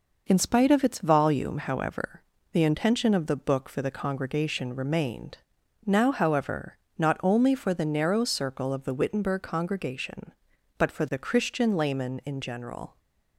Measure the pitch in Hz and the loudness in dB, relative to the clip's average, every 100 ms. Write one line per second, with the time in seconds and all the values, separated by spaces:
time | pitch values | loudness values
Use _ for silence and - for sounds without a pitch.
0 | _ _ - 190 - 240 262 294 - - | _ _ 2 2 4 4 6 4 4 0
1 | 160 156 156 143 - 147 - 131 50 - | 4 6 6 2 -2 -6 -4 -4 -4 -6
2 | - - _ _ _ 175 156 151 214 240 | -10 -12 _ _ _ 2 2 2 2 2
3 | 226 196 156 143 - 135 - - 135 - | 2 2 0 -4 0 0 0 -6 -6 -4
4 | 135 135 135 151 156 - 127 123 135 165 | -6 -4 -4 -2 -2 -4 -6 -6 -2 -2
5 | 139 60 - - _ _ _ _ - 196 | -2 -6 -14 -18 _ _ _ _ 0 2
6 | 254 277 165 147 - - - - _ - | 2 2 0 0 -2 -8 -10 -18 _ -2
7 | 160 - 185 220 262 262 - 175 156 151 | 0 2 2 4 4 2 -2 -2 -2 0
8 | 160 214 240 - 135 - 131 135 135 131 | 0 0 0 -2 -4 -4 -4 -4 -4 -2
9 | 160 214 196 190 - 165 175 190 139 131 | 0 0 -2 -4 -4 -6 -4 -4 -6 -6
10 | - - - _ _ _ _ _ 160 - | -10 -10 -16 _ _ _ _ _ 0 2
11 | 147 135 - 240 - - 233 185 147 135 | -4 -4 0 0 0 0 2 2 0 0
12 | 127 131 - 135 131 120 120 - - _ | -4 -6 -6 -6 -8 -10 -10 -10 -12 _
13 | _ _ _ | _ _ _